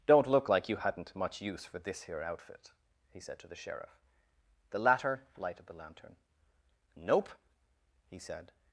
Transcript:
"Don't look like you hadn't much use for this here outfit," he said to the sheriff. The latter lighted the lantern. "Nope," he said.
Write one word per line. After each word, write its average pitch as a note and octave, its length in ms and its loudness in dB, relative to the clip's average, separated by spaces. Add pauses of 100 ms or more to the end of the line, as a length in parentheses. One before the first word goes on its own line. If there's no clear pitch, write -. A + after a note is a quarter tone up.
"Don't D3 220 8
look C3+ 220 4
like F#2+ 220 4
you G#2 80 0
hadn't - 380 -4
much F#2+ 260 -4
use G2 240 -8
for - 140 -14
this F#2 240 -8
here D#2+ 180 -8
outfit," - 500 -10 (400)
he - 80 -18
said - 200 -12
to - 80 -20
the F2 80 -16
sheriff. - 440 -12 (720)
The G2+ 80 -4
latter B2+ 440 2 (140)
lighted F2+ 300 -8
the F#2 60 -18
lantern. D#2+ 420 -18 (800)
"Nope," G2+ 340 2 (800)
he F#2 100 -14
said. E2 320 -12 (220)